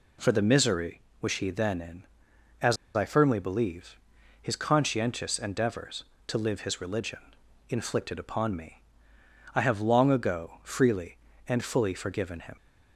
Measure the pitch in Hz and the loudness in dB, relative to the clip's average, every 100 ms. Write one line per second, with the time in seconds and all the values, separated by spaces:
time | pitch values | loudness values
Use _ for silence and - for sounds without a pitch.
0 | _ _ - 107 104 139 127 87 85 - | _ _ 2 2 4 4 4 0 -4 -10
1 | _ _ - - 98 90 107 90 85 85 | _ _ -6 -4 -4 0 -2 -2 -8 -16
2 | - _ _ _ _ _ 127 110 _ 107 | -20 _ _ _ _ _ 0 0 _ -2
3 | 98 151 147 107 95 101 107 85 - - | 2 4 4 4 0 -2 -2 -4 -18 -20
4 | _ _ _ _ - - - 151 135 110 | _ _ _ _ -8 -6 2 2 2 0
5 | 120 - 95 - 110 95 117 - - - | -2 -2 -6 -6 -6 -2 -2 -4 -12 -14
6 | - _ - 117 110 101 101 - 90 107 | -16 _ -6 -2 -2 -2 -6 -6 -4 -4
7 | 104 - - - _ - _ 120 - 120 | -6 -12 -20 -20 _ -20 _ -6 -2 -4
8 | - - 80 113 110 87 80 - _ _ | -4 -10 -6 -4 -2 -4 -8 -20 _ _
9 | _ - - _ - - 123 101 107 120 | _ -20 -20 _ -4 0 0 0 4 6
10 | 139 135 113 85 85 - - - 127 98 | 6 4 0 -2 -8 -16 -10 4 4 4
11 | 85 - - - - 120 - 135 104 90 | -4 -14 -20 -20 -4 -4 0 0 0 -2
12 | 104 92 90 85 - - _ _ _ | -4 -4 -4 -8 -12 -20 _ _ _